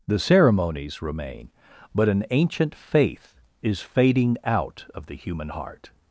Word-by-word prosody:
The 105 0 0
ceremonies 90 - +3
remain, 75 -4 -9 0.4
but 105 +1 +3
an 100 0 +1
ancient 155 +2 0
faith 140 - -1 0.2
is 105 -5 -2
fading 125 -2 +2
out 115 -2 -3
of - - -13
the - - -12
human 80 -3 -9
heart. - - -12
105 Hz, 140 wpm, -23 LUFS, 80-130 Hz, 0.4 s, ceremonies